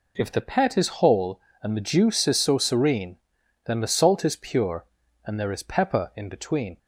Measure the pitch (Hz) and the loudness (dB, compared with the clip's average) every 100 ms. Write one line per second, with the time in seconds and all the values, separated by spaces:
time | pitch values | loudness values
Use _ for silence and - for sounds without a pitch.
0 | _ - 214 - - - 262 - - - | _ -6 -2 -2 0 0 2 2 -2 2
1 | 165 107 92 95 _ _ 107 107 101 156 | 4 4 0 -10 _ _ -6 -4 0 4
2 | 226 - - 127 - 135 - 120 147 120 | 4 2 0 0 2 0 2 2 2 0
3 | 90 90 _ _ _ _ - 113 110 - | -4 -14 _ _ _ _ -6 -4 -2 2
4 | 170 196 156 - - 131 95 85 _ _ | 4 4 -2 -4 -4 -2 -2 -4 _ _
5 | _ _ - 107 101 95 - - 190 110 | _ _ -10 -6 -4 -6 -4 -2 0 -2
6 | 87 - 101 95 - 156 104 - | -4 -10 -12 -12 -6 -4 -4 -10